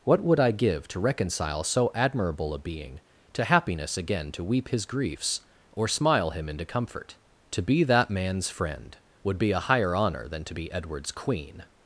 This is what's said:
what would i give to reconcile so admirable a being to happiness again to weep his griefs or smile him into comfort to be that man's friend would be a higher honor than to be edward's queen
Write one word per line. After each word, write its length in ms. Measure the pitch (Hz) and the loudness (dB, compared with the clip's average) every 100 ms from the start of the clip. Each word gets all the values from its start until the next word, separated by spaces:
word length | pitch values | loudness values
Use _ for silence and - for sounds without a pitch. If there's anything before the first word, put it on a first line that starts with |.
what 180 | - 185 | 4 4
would 180 | 175 151 | 4 4
i 120 | 127 | 4
give 360 | 104 117 78 - | 4 2 2 -4
to 100 | 92 | -2
reconcile 640 | 113 143 92 - 78 73 | -2 0 -2 -2 -2 -2
so 280 | - 127 120 | 0 2 2
admirable 600 | - 127 127 90 76 78 | 2 0 2 -2 0 -4
a 60 | 73 | -4
being 420 | 82 80 73 - _ _ _ | -6 -8 -10 -14 _ _ _
to 120 | - | -4
happiness 520 | 113 175 - 82 73 - | 4 4 4 -4 -4 -6
again 340 | 87 95 76 | -2 -2 -4
to 100 | - | -6
weep 260 | 90 127 - | -2 -2 0
his 160 | 120 | -4
griefs 560 | - 131 113 71 - - _ _ _ | -2 -4 -4 -2 -4 -4 _ _ _
or 160 | - 110 | -4 -2
smile 440 | - 151 139 82 | 2 4 4 2
him 180 | 76 78 | -2 -6
into 160 | 76 | -6
comfort 520 | 82 123 120 - - - _ _ _ | -4 -2 -2 -6 -14 -20 _ _ _
to 100 | - | -4
be 220 | 92 147 | 2 4
that 260 | 143 120 - | 6 4 4
man's 400 | 95 92 95 - | 0 0 -2 -4
friend 500 | - 85 71 - - _ _ | -2 -4 -4 -12 -20 _ _
would 140 | 101 90 | -4 2
be 140 | 107 | 2
a 80 | 90 | 2
higher 360 | - 131 92 90 | 2 2 2 2
honor 320 | 104 71 60 | 2 -2 -8
than 160 | 80 - | -10 -8
to 80 | |
be 200 | 85 82 | -8 -6
edward's 400 | 90 80 73 - | -6 -6 -8 -8
queen 540 | - - 101 73 85 - _ | -6 -4 -4 -6 -16 -20 _